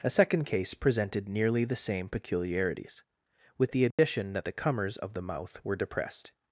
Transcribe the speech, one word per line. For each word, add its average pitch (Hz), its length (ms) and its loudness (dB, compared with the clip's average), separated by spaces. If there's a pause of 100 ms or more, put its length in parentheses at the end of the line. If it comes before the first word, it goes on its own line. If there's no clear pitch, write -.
A 127 60 2
second 170 380 4
case 95 280 -2
presented 104 540 0
nearly 113 380 2
the 120 100 -4
same 95 320 -4
peculiarities, 90 960 -2 (540)
with 131 140 4
the 127 120 4
addition 117 480 2
that 98 140 -4
the 95 80 -4
comers 110 440 -2
of 104 180 -8
the 90 80 -6
mouth 90 420 -8
were 101 120 -2
depressed. - 540 -4 (220)